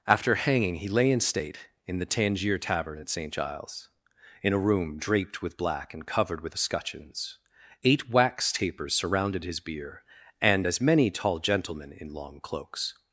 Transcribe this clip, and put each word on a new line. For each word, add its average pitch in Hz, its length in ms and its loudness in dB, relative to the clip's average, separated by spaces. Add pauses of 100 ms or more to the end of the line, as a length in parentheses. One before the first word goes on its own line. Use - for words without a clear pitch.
After 107 260 4
hanging 107 420 2
he 98 120 -6
lay 120 240 4
in 123 80 2
state - 500 -4 (160)
in 92 140 -4
the 90 80 -4
Tangier 101 500 0
Tavern 82 400 -2
at 76 120 -12
Saint 78 240 -4
Giles, - 560 -6 (520)
in 98 100 4
a 101 60 4
room 95 400 2
draped 98 460 -2
with 87 140 -6
black 78 360 -2
and 80 140 -12
covered 90 340 0
with 80 140 -8
escutcheons; - 840 -6 (460)
eight 131 260 2
wax 123 420 4
tapers 78 440 -2
surrounded 95 480 2
his 87 160 -6
bier, 73 420 -10 (400)
and 98 260 4
"as 90 140 0
many 139 320 6
tall 90 280 0
gentlemen 80 520 -2
in 76 220 -12
long 71 260 -12
cloaks." - 580 -8 (160)